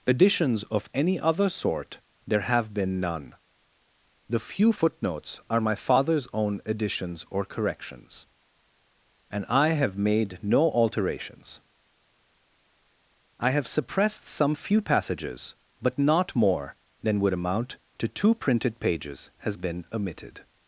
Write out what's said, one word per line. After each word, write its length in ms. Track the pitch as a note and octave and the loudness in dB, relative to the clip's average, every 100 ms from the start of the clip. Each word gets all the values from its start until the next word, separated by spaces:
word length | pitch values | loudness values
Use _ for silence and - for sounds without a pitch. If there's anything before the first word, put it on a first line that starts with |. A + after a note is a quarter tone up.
| - | 2
Additions 560 | B2 G3 - D3 A2 | 6 6 6 2 0
of 260 | - G#2+ - | 0 -4 -2
any 240 | C3+ E3 F#3 | -2 0 0
other 280 | D#3+ D#3+ G3 | 0 2 -2
sort 520 | - G2+ D#2 C#2+ - _ _ | 0 -2 -2 -6 -16 _ _
there 160 | - G#2 | -2 -2
have 320 | G2+ A#2+ A2 | 2 0 0
been 260 | G#2 F#2+ F#2 | -2 -2 0
none; 360 | F2+ E2 C2 - _ _ _ _ _ _ _ _ - | -2 -4 -8 -18 _ _ _ _ _ _ _ _ -4
the 120 | A2+ | -4
few 340 | - - A3 | -4 0 2
footnotes 720 | G#3+ E3+ _ G2 D#2 - - _ | 4 0 _ -4 -4 -10 -16 _
are 100 | A2+ | 0
my 140 | A2 | 0
father's 540 | G#2 - B2+ C#3 D#3 B2+ | -2 2 2 4 -2 -2
own 280 | A2 G#2 G2+ | -2 -2 -2
additions 600 | G#2+ G#2+ G#2 - F2+ E2+ - | -4 -2 -2 -2 -6 -8 -6
or 140 | F#2+ | -6
corrections. 840 | F#2+ - G#2 D#2 - B1 G1+ - - _ _ _ _ _ _ _ _ _ _ | -4 -2 -2 -2 -12 -14 -14 -16 -16 _ _ _ _ _ _ _ _ _ _
And 160 | G#2 - | -8 0
I 220 | B2+ D#3 | 2 2
have 280 | D#3 B2 F#2+ | 2 0 2
made 400 | G#2 G#2+ G#2 F#2 | 2 2 0 -4
no 300 | G#2 B2 D#3+ | 0 2 4
alterations. 920 | A#2+ A2+ - F#2 C#2+ - - - - _ _ _ _ _ _ _ _ _ _ _ _ _ _ _ _ _ _ | 2 2 2 -2 -4 -10 -14 -14 -14 _ _ _ _ _ _ _ _ _ _ _ _ _ _ _ _ _ _
I 100 | B2 | 0
have 160 | C#3+ C3 | 0 0
suppressed 580 | - B2 - G#3 - | -2 -2 0 0 -2
some 300 | - - C#3+ | -6 0 0
few 260 | D3+ - G#3+ | 0 0 0
passages, 760 | G#3 B2 - E2 D2 B1 - - _ _ | 2 0 2 -4 -4 -8 -12 -16 _ _
but 160 | B2 - | -2 2
not 340 | C#3+ D#3+ F3+ | 2 2 0
more 440 | B2+ G#2 E2 C#2 - _ _ | 2 4 2 -4 -14 _ _
than 160 | A2 G#2 | -2 2
would 140 | G2 | 2
amount 460 | F2+ F2+ G2+ B2 - _ - | 2 0 -2 -4 -10 _ -6
to 80 | A2+ | -4
two 300 | - G#3+ A3+ | 2 2 2
printed 420 | - A#2 A#2+ - | 2 2 0 -2
pages 520 | G#2 E2 D2 C#2 - _ | -2 -2 -6 -10 -14 _
has 180 | A2 F#2+ | -6 -4
been 280 | F2+ F2 E2+ | -4 -4 -6
omitted. 520 | A2 G2 - - - - _ | -4 -4 -6 -14 -18 -20 _